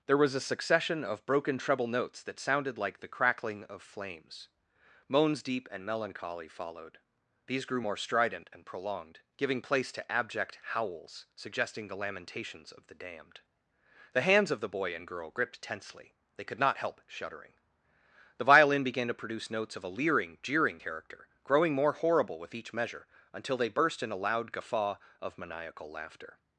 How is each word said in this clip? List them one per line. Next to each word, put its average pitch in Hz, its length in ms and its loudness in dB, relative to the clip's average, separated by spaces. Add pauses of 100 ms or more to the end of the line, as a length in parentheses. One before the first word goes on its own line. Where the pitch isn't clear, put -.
There 139 100 6
was 143 160 6
a 135 80 -2
succession 160 640 0
of 104 220 -4
broken 139 340 0
treble 127 280 2
notes 117 360 -2
that - 160 -10
sounded 135 380 0
like 101 240 -4
the 92 60 -12
crackling 110 580 0
of 95 180 -16
flames. - 640 -12 (600)
Moans 147 360 2
deep 127 280 -6
and 95 140 -10
melancholy 95 640 -6
followed. 82 500 -12 (480)
These 131 200 -4
grew 127 160 -2
more 104 180 -2
strident 113 540 0
and 87 140 -20
prolonged, 90 540 -8 (180)
giving 131 240 0
place 131 320 -2
to - 180 -8
abject 110 480 -2 (140)
howls, 92 600 -6
suggesting 110 540 -6
the 95 80 -8
lamentations 98 760 -8
of - 160 -20
the - 60 -20
damned. 82 460 -16 (720)
The 127 80 4
hands 190 300 6
of 104 80 0
the 107 100 -4
boy 95 240 -2
and 87 140 -10
girl 85 220 -8
gripped - 320 -4
tensely. - 520 -10 (220)
They 101 80 -12
could 110 160 -10
not 135 180 2
help - 300 -6
shuddering. - 460 -12 (840)
The 123 60 -4
violin 143 400 10
began 123 240 0
to 117 80 -2
produce 110 340 -8
notes 110 260 -4
of 95 80 -8
a 92 60 -6
leering, 104 540 0
jeering 127 340 0
character, - 540 -12 (160)
growing 151 280 6
more 139 200 4
horrible 131 460 2
with 85 160 -10
each 117 180 -10
measure 110 340 -4 (260)
until 101 220 -2
they 120 140 2
burst 151 340 0
in 110 80 -4
a 101 60 -4
loud 110 340 0
guffaw 101 460 -2 (240)
of 95 180 -8
maniacal 82 500 -10
laughter. 78 500 -12 (200)